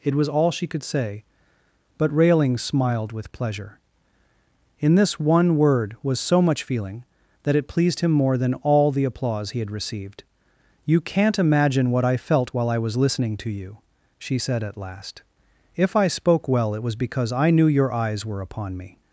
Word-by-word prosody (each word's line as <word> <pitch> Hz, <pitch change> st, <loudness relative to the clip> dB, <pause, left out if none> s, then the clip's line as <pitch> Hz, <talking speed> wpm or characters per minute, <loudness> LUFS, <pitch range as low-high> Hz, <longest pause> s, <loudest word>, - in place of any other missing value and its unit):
It 140 Hz, -1 st, -1 dB
was 150 Hz, 0 st, +1 dB
all 155 Hz, +3 st, +2 dB
she 175 Hz, +2 st, -5 dB
could 160 Hz, -4 st, -7 dB
say, 110 Hz, -8 st, -4 dB, 0.7 s
but 155 Hz, -1 st, 0 dB
Railing 160 Hz, -6 st, +4 dB
smiled 120 Hz, -3 st, -2 dB
with 110 Hz, -5 st, -11 dB
pleasure. 105 Hz, -3 st, -8 dB, 1.0 s
In 150 Hz, +3 st, +4 dB
this 200 Hz, -3 st, +3 dB
one 165 Hz, +2 st, +4 dB
word 130 Hz, -8 st, +2 dB
was 135 Hz, -3 st, -2 dB
so 180 Hz, 0 st, +3 dB
much 160 Hz, -7 st, +1 dB
feeling 110 Hz, -2 st, -6 dB, 0.4 s
that 145 Hz, 0 st, +1 dB
it 145 Hz, -2 st, 0 dB
pleased 170 Hz, 0 st, 0 dB
him 170 Hz, -1 st, +1 dB
more 135 Hz, -4 st, +2 dB
than 125 Hz, 0 st, -1 dB
all 145 Hz, +1 st, +3 dB
the 140 Hz, 0 st, -1 dB
applause 110 Hz, -5 st, -4 dB
he 120 Hz, -, -5 dB
had 110 Hz, -3 st, -6 dB
received. 105 Hz, -1 st, -8 dB, 0.6 s
"You 165 Hz, +2 st, +3 dB
can't 205 Hz, +6 st, +1 dB
imagine 145 Hz, -7 st, +3 dB
what 125 Hz, 0 st, +1 dB
I 125 Hz, 0 st, +2 dB
felt 130 Hz, -1 st, 0 dB
while 120 Hz, -2 st, -2 dB
I 115 Hz, 0 st, -1 dB
was 115 Hz, +1 st, -4 dB
listening 125 Hz, -5 st, 0 dB
to 110 Hz, +3 st, -7 dB
you," 100 Hz, +1 st, -11 dB, 0.4 s
she 130 Hz, -, -4 dB
said 120 Hz, -2 st, -3 dB
at 105 Hz, 0 st, -9 dB
last. 95 Hz, -1 st, -13 dB, 0.5 s
"If 190 Hz, +5 st, +1 dB
I 200 Hz, -3 st, +5 dB
spoke 170 Hz, -1 st, +1 dB
well 120 Hz, -5 st, 0 dB
it 110 Hz, -, -8 dB
was 120 Hz, -2 st, -4 dB
because 125 Hz, 0 st, -3 dB
I 150 Hz, +6 st, +3 dB
knew 160 Hz, -1 st, +5 dB
your 140 Hz, -4 st, +2 dB
eyes 110 Hz, -3 st, -3 dB
were 105 Hz, -3 st, -7 dB
upon 95 Hz, 0 st, -9 dB
me." 90 Hz, 0 st, -15 dB
130 Hz, 190 wpm, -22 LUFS, 110-150 Hz, 1.0 s, I